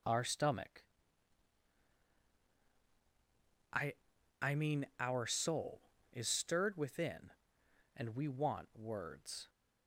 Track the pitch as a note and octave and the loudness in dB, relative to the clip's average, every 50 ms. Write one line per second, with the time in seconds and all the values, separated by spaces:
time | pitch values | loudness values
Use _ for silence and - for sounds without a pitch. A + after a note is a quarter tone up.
0 | _ A2 A2+ A#2+ B2 - - - D3+ D3 B2 F#2 - - _ - - _ _ _ | _ 4 4 4 4 0 0 2 2 2 2 0 -4 -8 _ -20 -20 _ _ _
1 | _ _ _ _ _ _ _ _ _ _ _ _ _ _ _ _ _ _ _ _ | _ _ _ _ _ _ _ _ _ _ _ _ _ _ _ _ _ _ _ _
2 | _ _ _ _ _ _ _ _ _ _ _ _ _ _ _ _ _ _ _ _ | _ _ _ _ _ _ _ _ _ _ _ _ _ _ _ _ _ _ _ _
3 | _ _ _ _ _ _ _ _ _ _ _ _ _ _ - C3 C#3+ C#3+ - - | _ _ _ _ _ _ _ _ _ _ _ _ _ _ -2 -2 -2 -2 -4 -8
4 | _ _ _ _ _ _ _ _ - C3+ C#3+ D3 D#3 D3+ D3+ C#3+ C#3 - _ - | _ _ _ _ _ _ _ _ 0 2 2 4 4 4 2 2 0 -2 _ -2
5 | B2+ B2 B2+ B2+ A2+ - - - - E3 D#3+ C3 - - - - - - _ _ | 0 2 2 2 2 2 0 2 2 2 2 0 -2 -4 -8 -12 -18 -20 _ _
6 | _ _ - A#2+ A2 - - - - - E3 F3 F#3+ G#3+ G3 E3 D3 C3 - - | _ _ -6 -4 0 0 0 0 0 2 2 2 2 0 0 -2 -4 -2 0 -2
7 | E3 C3 F2 D2+ - - - _ _ _ _ _ _ _ _ _ _ _ _ - | -2 -2 -2 -6 -12 -16 -20 _ _ _ _ _ _ _ _ _ _ _ _ -6
8 | A#2+ A2+ A2 B2+ D3+ D3 C3 B2+ D3 C#3+ A2 F2+ D#2+ - _ - G#2+ A2 A2+ G2+ | -4 -4 -2 -2 -2 -2 0 0 0 0 0 -2 -6 -12 _ -10 -6 -4 -4 -4
9 | F2 D#2+ C#2 C#2+ _ - - - - - _ _ _ _ _ _ _ | -4 -6 -8 -12 _ -10 -10 -10 -10 -14 _ _ _ _ _ _ _